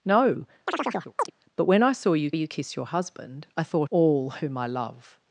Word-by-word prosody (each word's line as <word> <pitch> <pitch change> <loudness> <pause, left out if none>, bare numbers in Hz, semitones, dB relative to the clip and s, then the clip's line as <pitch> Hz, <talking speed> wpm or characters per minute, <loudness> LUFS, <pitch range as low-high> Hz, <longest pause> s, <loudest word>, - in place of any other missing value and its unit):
"'No, 220 +6 +4 1.1
but - - +2
when 195 +5 +7
I 260 - +7
saw 240 -9 +1
you 150 -2 +1
you 160 -1 -2
kiss 145 -2 -7
your - - -5
husband, 165 -5 -6
I 165 - 0
thought 150 -2 -1
all 150 -6 +4
whom 145 -5 -6
I 125 -1 -3
love." 120 -1 -8
155 Hz, 180 wpm, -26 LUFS, 135-180 Hz, 1.1 s, when